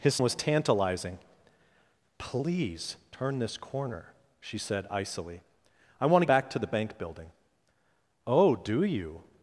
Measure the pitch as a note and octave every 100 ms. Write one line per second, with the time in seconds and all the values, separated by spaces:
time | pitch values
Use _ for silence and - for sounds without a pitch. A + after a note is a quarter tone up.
0 | D3 - B2 - - D3+ D3+ G#2+ F#2+ F#2
1 | F2+ F#2 - _ _ _ _ _ _ _
2 | _ _ - B2 D3 F3+ A#2 E2 - -
3 | _ - C3 C3+ A2+ - - C3+ C#3 F2
4 | - _ _ _ - G#2+ - G2+ F#2+ G2+
5 | F#2+ - E2+ F2 _ _ _ _ _ _
6 | C#3 F3 F3 C3+ - B2 G#2 A2 A2 -
7 | E2+ D#2+ E2 _ _ _ _ _ _ _
8 | _ _ - C3+ F#3+ G#2+ G#2 A#2 G3+ B2
9 | D#2+ E2 - _